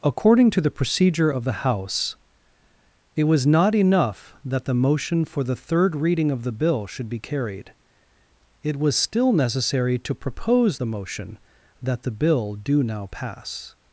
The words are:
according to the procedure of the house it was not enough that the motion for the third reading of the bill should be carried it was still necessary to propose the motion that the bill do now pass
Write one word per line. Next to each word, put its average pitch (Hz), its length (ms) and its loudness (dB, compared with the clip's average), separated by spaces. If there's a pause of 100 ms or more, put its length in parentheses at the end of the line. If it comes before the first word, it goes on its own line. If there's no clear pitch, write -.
according 226 480 6
to 185 100 2
the 147 100 0
procedure 165 580 2
of 131 140 -2
the 117 180 -4
house 101 540 -4 (1000)
it 156 100 2
was 151 200 4
not 170 300 4
enough 185 580 0 (100)
that 131 220 -4
the 135 80 0
motion 147 520 2
for - 180 -6
the 123 120 -2
third 170 400 0
reading 156 360 0
of 127 100 -4
the 120 100 -4
bill 117 360 -2
should 117 220 -10
be 117 100 -6
carried 110 540 -8 (920)
it 147 160 -4
was 147 160 2
still 254 360 0
necessary 127 680 0
to - 160 -4
propose 226 640 0
the 123 100 -4
motion 101 520 -8 (440)
that 123 220 -4
the 117 80 -4
bill 110 420 0
do 139 280 0
now 107 280 -4
pass - 640 -12 (180)